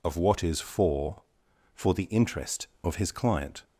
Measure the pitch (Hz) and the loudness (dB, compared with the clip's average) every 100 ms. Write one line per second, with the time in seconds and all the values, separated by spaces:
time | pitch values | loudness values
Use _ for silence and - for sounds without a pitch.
0 | 85 85 90 101 85 80 - - 90 71 | -2 2 2 4 0 -2 -4 2 2 2
1 | 73 - _ _ _ _ _ - 95 90 | -4 -8 _ _ _ _ _ -2 0 0
2 | 92 110 117 - 67 - - _ 85 - | 0 2 0 -2 -8 -10 -10 _ -6 -2
3 | 98 - 123 82 69 - _ | -4 -2 0 0 -4 -12 _